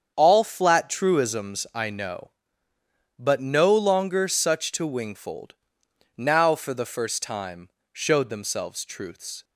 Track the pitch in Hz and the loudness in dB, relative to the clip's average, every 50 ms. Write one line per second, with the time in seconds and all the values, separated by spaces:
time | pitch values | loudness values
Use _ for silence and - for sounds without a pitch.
0 | _ _ _ - 151 170 196 269 330 - - - 185 175 165 165 - - - - | _ _ _ 6 6 8 8 6 4 0 -4 2 4 4 4 4 2 -2 -6 -2
1 | 190 190 180 147 127 110 110 110 101 98 101 - - - - 117 113 107 101 101 | 0 2 4 2 2 0 -2 -6 -8 -8 -8 -10 -10 -8 -6 -6 -6 -6 -6 -6
2 | 101 92 87 - - _ _ _ _ _ _ _ _ _ _ _ _ _ _ _ | -8 -8 -8 -10 -12 _ _ _ _ _ _ _ _ _ _ _ _ _ _ _
3 | _ _ _ - 123 139 139 123 131 135 139 147 165 190 208 220 208 202 190 190 | _ _ _ -4 0 0 0 0 0 0 2 4 6 6 4 4 4 2 2 2
4 | 190 190 175 190 190 180 - - - 170 156 160 - - - - 170 156 131 123 | 0 0 -2 -2 -2 0 -2 -2 0 0 0 -2 -4 -8 -4 -4 -4 -4 -4 -6
5 | 113 107 101 - - 92 78 - - _ - _ _ _ _ _ _ _ _ _ | -6 -6 -10 -12 -12 -10 -10 -10 -12 _ -20 _ _ _ _ _ _ _ _ _
6 | _ _ _ - 120 143 151 160 165 165 160 - - - 131 120 120 - - 127 | _ _ _ -4 0 4 4 6 6 4 2 0 -4 -8 -6 -6 -6 -6 -4 -6
7 | 117 110 - - - - 117 104 98 92 87 87 90 _ _ _ _ _ _ - | -4 -4 -4 -8 -8 -8 -8 -8 -8 -8 -12 -14 -18 _ _ _ _ _ _ -8
8 | - - 156 147 131 107 113 104 101 - - 104 90 87 - - - - - - | 0 2 2 2 2 -2 -8 -8 -8 -6 -6 -6 -6 -6 -8 -12 -12 -12 -12 -12
9 | 101 87 87 _ - - - - _ _ _ | -12 -12 -12 _ -14 -14 -14 -14 _ _ _